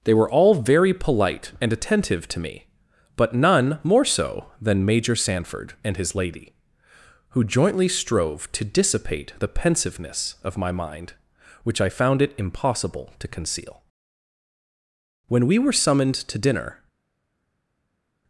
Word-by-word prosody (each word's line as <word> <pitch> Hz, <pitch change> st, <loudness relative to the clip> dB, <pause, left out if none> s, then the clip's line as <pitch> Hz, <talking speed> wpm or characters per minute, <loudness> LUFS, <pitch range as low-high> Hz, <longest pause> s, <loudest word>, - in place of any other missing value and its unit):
They 110 Hz, -, +4 dB
were 110 Hz, 0 st, +4 dB
all 185 Hz, +9 st, +7 dB
very 165 Hz, -, +4 dB
polite 130 Hz, -, -1 dB
and 120 Hz, -, 0 dB
attentive 115 Hz, -, -1 dB
to -, -, -5 dB
me, 80 Hz, -2 st, -10 dB, 0.5 s
but 120 Hz, -, +1 dB
none 130 Hz, +4 st, +4 dB
more 235 Hz, -, +5 dB
so 260 Hz, 0 st, -1 dB
than 100 Hz, -4 st, 0 dB
Major 115 Hz, +3 st, +2 dB
Sanford 95 Hz, -7 st, -3 dB
and 105 Hz, -3 st, -3 dB
his 90 Hz, -1 st, -4 dB
lady, 90 Hz, -4 st, -6 dB, 0.8 s
who 125 Hz, -3 st, +1 dB
jointly 185 Hz, -, +2 dB
strove 80 Hz, -, -1 dB
to -, -, -3 dB
dissipate 105 Hz, -, -1 dB
the -, -, -2 dB
pensiveness 170 Hz, -, -2 dB
of -, -, -8 dB
my 90 Hz, -2 st, -3 dB
mind, 85 Hz, -1 st, -9 dB, 0.5 s
which 115 Hz, -1 st, -2 dB
I 95 Hz, -, +2 dB
found 130 Hz, +7 st, +1 dB
it 140 Hz, -1 st, 0 dB
impossible 95 Hz, -5 st, -4 dB
to -, -, -11 dB
conceal. -, -, -7 dB, 1.5 s
When 120 Hz, +1 st, +3 dB
we 195 Hz, -, +4 dB
were 270 Hz, +2 st, +2 dB
summoned 140 Hz, -, +3 dB
to 110 Hz, -, -5 dB
dinner 130 Hz, +3 st, -2 dB
120 Hz, 140 wpm, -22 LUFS, 95-160 Hz, 1.5 s, all